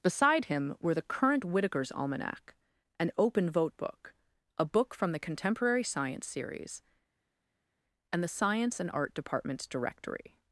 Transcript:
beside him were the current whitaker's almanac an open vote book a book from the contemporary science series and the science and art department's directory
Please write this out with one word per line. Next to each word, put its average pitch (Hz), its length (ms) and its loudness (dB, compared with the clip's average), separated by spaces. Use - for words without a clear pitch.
beside 285 420 4
him 143 360 -2
were 165 140 2
the 160 80 0
current 269 400 2
whitaker's 180 480 0
almanac - 640 -6
an 170 180 0
open 196 340 2
vote 160 260 0
book - 380 -10
a 160 80 4
book 214 300 2
from 180 160 0
the 156 80 -4
contemporary 240 640 0
science 135 420 -4
series - 560 -8
and 175 140 0
the 170 40 -2
science 220 520 0
and 175 140 -4
art 143 220 -2
department's - 520 -4
directory - 720 -6